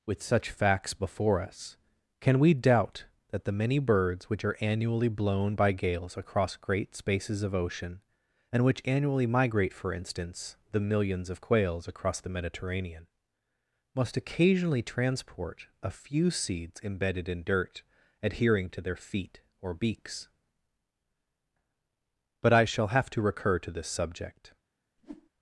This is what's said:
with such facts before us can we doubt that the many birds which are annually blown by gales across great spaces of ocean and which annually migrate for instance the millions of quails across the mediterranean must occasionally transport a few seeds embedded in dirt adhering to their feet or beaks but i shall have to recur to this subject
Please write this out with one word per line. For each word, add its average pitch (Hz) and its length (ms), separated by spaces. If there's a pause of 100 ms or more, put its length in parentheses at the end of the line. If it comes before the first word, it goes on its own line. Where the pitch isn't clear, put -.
with 101 160
such - 260
facts - 460
before 101 440
us - 380 (440)
can 131 180
we 156 160
doubt 120 500 (260)
that 101 120
the 104 80
many 117 280
birds 95 500
which 104 160
are 104 160
annually 113 480
blown 101 460
by 101 180
gales 87 420
across 98 400
great - 400
spaces 101 460
of 98 120
ocean 90 480 (480)
and 123 140
which 131 220
annually 135 400
migrate 113 480
for 92 180
instance 87 640 (160)
the 110 80
millions 101 480
of 92 140
quails 90 440
across - 360
the - 80
mediterranean 90 760 (840)
must 127 220
occasionally 175 680
transport - 840 (140)
a 98 80
few 160 400
seeds 85 520
embedded 95 460
in 87 160
dirt 95 380 (400)
adhering 107 480
to - 120
their 90 140
feet - 460 (180)
or 90 140
beaks - 560 (2000)
but 117 140
i 117 100
shall 107 240
have 127 220
to 117 120
recur 98 380
to - 120
this 82 160
subject - 680 (880)